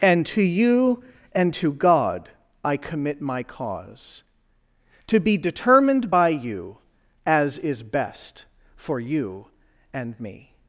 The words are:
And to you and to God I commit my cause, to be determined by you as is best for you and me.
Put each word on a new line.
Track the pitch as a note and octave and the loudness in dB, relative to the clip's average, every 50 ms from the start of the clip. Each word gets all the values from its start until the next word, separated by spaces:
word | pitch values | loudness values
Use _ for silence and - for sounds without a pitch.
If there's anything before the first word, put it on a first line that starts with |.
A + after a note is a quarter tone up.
And | G3 F#3+ F3 E3+ D#3 | 6 6 4 4 2
to | - - A3 | 0 0 2
you | G3 F3+ E3+ F#3+ A#3 A#3+ A#3+ B3 B3+ B3+ B3 B3 - - _ _ _ _ _ | 2 2 2 2 4 4 4 4 4 2 0 -2 -6 -20 _ _ _ _ _
and | F#3 F3+ F3 D#3 | 0 0 0 0
to | - F3+ D#3 | 0 -2 -2
God | C#3+ C#3+ F#3 F3+ E3+ D3 A#2+ F#2+ F2 F2+ - - _ _ _ _ _ _ - | 0 2 4 4 4 4 2 0 -4 -6 -10 -16 _ _ _ _ _ _ -4
I | D3 C#3+ | -4 -4
commit | C#3+ - - E3+ D3+ C#3+ D3 D3 D3 | -4 -6 -8 -6 -4 -4 -4 -6 -6
my | D3 C#3 B2+ B2+ A#2+ | -6 -6 -6 -6 -8
cause, | - - - C3 A2 F#2+ F2 F2+ - A2 - - - - - _ _ _ _ _ _ _ _ _ _ _ _ _ _ _ _ _ | -12 -12 -10 -8 -8 -8 -10 -12 -16 -20 -20 -18 -18 -20 -20 _ _ _ _ _ _ _ _ _ _ _ _ _ _ _ _ _
to | - A3 A3 | 0 0 2
be | D#3+ A3 G#3 | 2 2 0
determined | F3 C#3+ F3 E3 - - A#3+ B3+ C4+ C#4 C4+ C4+ C4+ A#3 | 0 -2 -4 -6 -2 2 4 6 6 6 4 2 0 0
by | F#3 F3+ F3 F3 E3+ | 2 2 2 4 2
you | D#3+ C#3+ A#2+ A#2+ G#2+ F#2 E2+ F#2 G2 _ _ _ _ _ _ _ _ _ _ | 0 -2 -4 -6 -8 -8 -10 -12 -16 _ _ _ _ _ _ _ _ _ _
as | F3+ D#3+ D3+ D3 C#3+ - | 0 2 2 2 0 -4
is | - - D#3 C#3 A2+ | -4 -4 -6 -6 -6
best | A#2 A2 - C#3+ A#2+ - - - - - - - - _ _ _ _ _ _ | -8 -6 -4 -4 -4 -6 -10 -16 -18 -18 -18 -20 -20 _ _ _ _ _ _
for | - - - D3 B2 | -16 -8 -6 -6 -6
you | A#2 B2 D3+ D#3 B2 G2 F#2 G2 G2+ _ _ _ _ _ _ _ _ _ - | -4 -4 -4 -4 -4 -4 -8 -12 -16 _ _ _ _ _ _ _ _ _ -10
and | C#3 B2 A#2 A2+ - | -10 -10 -10 -10 -12
me. | A#2 G2+ F#2 - C#3 _ _ _ _ | -12 -14 -14 -16 -20 _ _ _ _